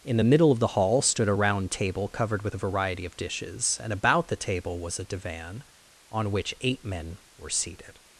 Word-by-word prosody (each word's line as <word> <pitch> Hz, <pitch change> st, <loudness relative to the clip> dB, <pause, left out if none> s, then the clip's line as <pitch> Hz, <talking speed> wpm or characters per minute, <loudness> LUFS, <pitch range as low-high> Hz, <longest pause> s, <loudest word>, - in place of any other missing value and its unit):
In 125 Hz, -5 st, -1 dB
the 110 Hz, -, +4 dB
middle 150 Hz, +7 st, +7 dB
of 125 Hz, -4 st, +4 dB
the 115 Hz, -3 st, +1 dB
hall 100 Hz, +7 st, +4 dB
stood 115 Hz, -6 st, +4 dB
a 100 Hz, -, +4 dB
round 100 Hz, -2 st, +1 dB
table 100 Hz, 0 st, -2 dB
covered 105 Hz, -1 st, -3 dB
with 105 Hz, -, -4 dB
a -, -, -6 dB
variety 95 Hz, -2 st, -2 dB
of 90 Hz, -, -12 dB
dishes, -, -, -1 dB
and 110 Hz, -1 st, -5 dB
about 170 Hz, -, +3 dB
the -, -, -2 dB
table 90 Hz, -2 st, -4 dB
was 85 Hz, +1 st, -5 dB
a 95 Hz, -, -8 dB
divan 90 Hz, -, -9 dB, 0.5 s
on 110 Hz, -2 st, -2 dB
which 95 Hz, -3 st, -2 dB
eight 130 Hz, 0 st, -1 dB
men 90 Hz, -4 st, -9 dB, 0.2 s
were -, -, -14 dB
seated. -, -, -3 dB
100 Hz, 210 wpm, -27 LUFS, 95-115 Hz, 0.5 s, middle